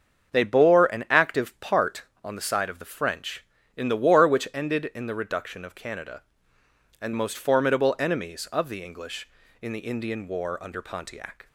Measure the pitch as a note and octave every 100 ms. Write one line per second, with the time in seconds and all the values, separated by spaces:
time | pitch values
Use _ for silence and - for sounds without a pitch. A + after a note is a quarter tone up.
0 | _ _ _ B2+ A2 B2+ D#3+ F3 F3 A2+
1 | A#2+ D3 E3 C#3 A#2 _ - F#3 F2+ -
2 | - _ - G2+ - G#2 F#2+ F2 - -
3 | C3+ E2+ - - _ _ _ - B2+ A2
4 | C#3 E3 D#3+ C3+ - C#3 D3+ D3+ D3+ A#2+
5 | A#2+ A2 G#2+ F2+ - F#2+ F2+ - A#2+ G#2
6 | C2+ B1 _ _ _ _ _ _ _ _
7 | A2+ A2+ A2 - - C3 C3+ C3 C3+ -
8 | D#3 D#3 E2+ E2 - C#3+ D#3 G2+ F2 E2+
9 | E2+ - - _ _ _ A2+ A2 A#2 A#2+
10 | A2+ A2 F#2+ F#2 F2 F2 F#2+ F2+ - F#2
11 | D#2+ - - - -